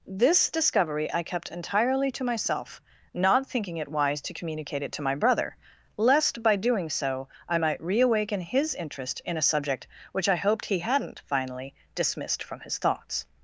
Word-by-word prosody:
This 245 - +5
discovery 165 - +1
I 170 - +1
kept 175 0 -6
entirely 235 +11 +1
to 265 - -5
myself, 240 -3 -2 0.3
not 190 +9 +4
thinking 205 -10 -4
it 155 - -4
wise 145 0 0
to - - -6
communicate 155 -4 -5
it 140 - -5
to 150 - -5
my 135 -1 +1
brother, 230 - +2 0.4
lest 255 +2 +4
by 220 -2 +5
doing 200 -5 0
so 135 -3 -2 0.2
I 170 -1 +1
might 160 -2 0
reawaken 210 +1 +2
his 270 - 0
interest 140 -6 -6
in 170 - -2
a 160 - -3
subject 145 -3 +1 0.3
which 190 0 +1
I 180 - +4
hoped 210 +4 +1
he 195 -4 +1
hadn't 260 +9 -1
finally 130 0 -3 0.2
dismissed - - -1
from - - -9
his - - -3
thoughts. - - -1
180 Hz, 175 wpm, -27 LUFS, 150-235 Hz, 0.4 s, This